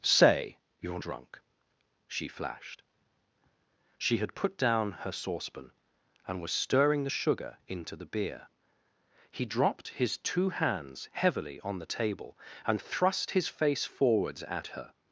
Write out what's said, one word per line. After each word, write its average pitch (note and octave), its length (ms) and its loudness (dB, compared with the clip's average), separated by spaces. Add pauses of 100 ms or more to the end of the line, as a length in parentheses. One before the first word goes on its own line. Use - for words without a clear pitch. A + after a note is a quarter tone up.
"Say D2+ 540 6 (220)
you're F2+ 200 -4
drunk!" C2 400 -10 (680)
she - 220 -6
flashed. - 560 -10 (1120)
She - 200 2
had G2+ 180 -2
put - 200 -2
down A2+ 360 2
her F#2+ 200 -6
saucepan, D2 600 -6 (560)
and F#2 120 -4
was E2+ 120 -6
stirring C#3+ 520 4
the C#3 60 -2
sugar G#2 580 -2
into F2 300 -8
the E2 100 -10
beer. E2 420 -4 (840)
He - 160 -4
dropped B2 420 2
his - 300 -2
two F#3 320 0
hands F2 600 -4
heavily F#2 500 0
on G2+ 160 -4
the E2+ 80 -6
table, F#2 520 -4 (280)
and A2 140 4
thrust - 500 0
his - 180 2
face D3 360 0
forwards G2+ 580 2
at E2+ 260 -6
her. A#1+ 240 -10 (200)